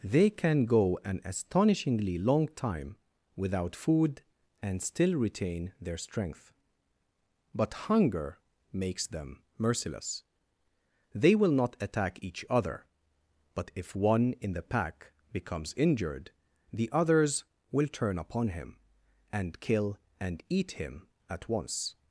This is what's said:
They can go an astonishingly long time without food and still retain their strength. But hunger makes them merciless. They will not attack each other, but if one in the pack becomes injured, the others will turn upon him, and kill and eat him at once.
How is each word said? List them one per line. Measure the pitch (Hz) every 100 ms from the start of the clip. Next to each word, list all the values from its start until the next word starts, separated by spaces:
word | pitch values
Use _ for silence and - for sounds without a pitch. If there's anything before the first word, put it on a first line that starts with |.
They | 98 135 208
can | - 170 151
go | 117 113 95 90
an | - 95
astonishingly | - 92 - 175 214 196 143 113 101 87
long | 104 147 156
time | - 123 80 69 101 _ _ _
without | - 95 92 87
food | - - 160 160 139 _ _ _ _
and | 101 92
still | - - 180
retain | 165 107 - 95 85 90 _
their | 87 87
strength. | - - 90 69 - _ _ _ _ _ _ _ _ _ _
But | 104 107
hunger | - - 226 160 90 73 - _ _ _
makes | 95 92 92
them | - 82 69 67 _ -
merciless. | 110 120 - 60 - - _ _ _ _ _ _ _ _ _
They | 104 147
will | 214 196
not | 135 120 -
attack | 101 - 92 -
each | 92 - -
other, | 123 92 - _ _ _ _ _ _ _
but | - 87
if | - 87
one | 98 104 113 123 -
in | 101
the | 85
pack | - 123 85 - - _ _
becomes | 107 - 82 78 -
injured, | 165 127 80 69 85 _ _ _ _
the | 107 113
others | 156 165 160 151 - - _ _
will | 131 147
turn | - 107 90
upon | 82 117 117
him, | 85 69 - _ _ _ _ _
and | 104 90 -
kill | - 110 104 104 _ _
and | 95 82 _
eat | 185 190
him | - 73 64 - _ _
at | 90 -
once. | 110 65 - - - _